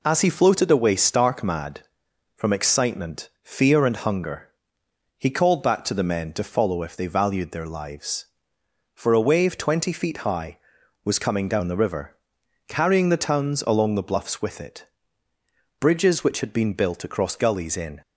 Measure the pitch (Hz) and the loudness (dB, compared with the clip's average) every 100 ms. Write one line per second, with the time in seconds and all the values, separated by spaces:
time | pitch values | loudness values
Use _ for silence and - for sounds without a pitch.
0 | 156 160 185 - 185 190 175 143 113 98 | 2 2 2 6 4 6 4 6 4 4
1 | - 123 123 123 101 80 73 73 _ _ | 2 4 2 2 -4 -4 -6 -12 _ _
2 | _ _ _ _ 104 101 - - 123 95 | _ _ _ _ -2 0 0 0 0 -2
3 | 85 76 - _ - - 135 151 131 107 | -8 -10 -16 _ -20 0 4 4 2 0
4 | 110 95 80 71 - _ _ _ _ _ | -2 -2 -4 -10 -14 _ _ _ _ _
5 | _ _ 135 131 180 170 127 107 - 101 | _ _ -4 2 2 2 0 -2 -4 -2
6 | 87 85 80 80 101 - 107 87 85 - | -2 -2 -4 -8 -4 -2 0 -2 -6 -6
7 | 92 95 101 98 85 85 80 80 73 73 | -4 0 0 -2 -6 -8 -10 -10 -10 -12
8 | - - - _ _ _ _ _ _ _ | -10 -10 -12 _ _ _ _ _ _ _
9 | 117 113 113 165 180 - - 165 180 165 | 2 4 4 4 2 0 -2 0 -2 -4
10 | 170 - 107 87 80 - _ _ _ _ | -6 -4 -4 -4 -6 -14 _ _ _ _
11 | 104 101 - 101 98 107 90 90 107 80 | -4 -2 0 0 0 -2 -2 0 0 -2
12 | 73 _ _ _ _ _ _ - 170 190 | -12 _ _ _ _ _ _ -2 2 2
13 | 180 165 - 147 143 143 - 110 110 101 | 2 0 0 -2 -2 -4 0 2 2 0
14 | 87 95 - - 101 - 73 - - _ | -2 -4 -4 -6 -6 -8 -14 -16 -20 _
15 | _ _ _ _ _ _ _ _ 147 170 | _ _ _ _ _ _ _ _ 2 4
16 | 190 165 - - 110 113 110 92 95 87 | 2 2 -2 -2 -4 -2 -2 0 -2 -2
17 | - - 95 - 117 98 82 90 80 76 | -8 -2 -2 0 0 0 -4 -6 -8 -10
18 | _ | _